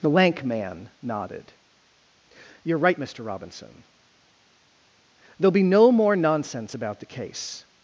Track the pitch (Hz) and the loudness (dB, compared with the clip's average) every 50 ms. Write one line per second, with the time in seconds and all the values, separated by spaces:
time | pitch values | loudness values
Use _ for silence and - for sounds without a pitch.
0 | - 156 147 185 185 175 165 - 135 123 117 110 101 92 90 82 101 110 _ _ | 2 2 4 4 4 4 2 -2 -6 -6 -6 -6 -6 -8 -12 -14 -18 -20 _ _
1 | - 120 113 107 92 90 - - - - _ _ _ _ _ _ _ _ _ _ | -10 -8 -8 -8 -8 -10 -12 -16 -18 -20 _ _ _ _ _ _ _ _ _ _
2 | _ _ _ _ _ _ _ - - - - _ _ 160 165 151 156 180 180 - | _ _ _ _ _ _ _ -20 -20 -20 -20 _ _ -4 -2 2 2 2 2 0
3 | 135 - - - 113 110 98 92 92 90 - - - - - - 107 _ _ _ | -6 -12 -12 -12 -12 -10 -10 -10 -12 -16 -18 -20 -20 -20 -20 -20 -20 _ _ _
4 | _ _ _ _ _ _ _ _ _ _ _ _ _ _ _ _ _ _ _ _ | _ _ _ _ _ _ _ _ _ _ _ _ _ _ _ _ _ _ _ _
5 | _ _ _ _ _ _ - - 175 190 175 202 185 180 190 208 226 254 247 220 | _ _ _ _ _ _ -4 2 2 4 4 4 4 4 6 6 6 6 6 4
6 | 214 208 208 185 160 156 156 151 143 - - 123 110 104 - 120 113 107 104 _ | 4 2 2 2 2 2 0 0 -4 -6 -10 -12 -12 -12 -12 -10 -8 -10 -10 _
7 | - _ - 127 104 - - - - - - - _ _ _ _ | -16 _ -12 -12 -12 -10 -12 -14 -14 -14 -16 -18 _ _ _ _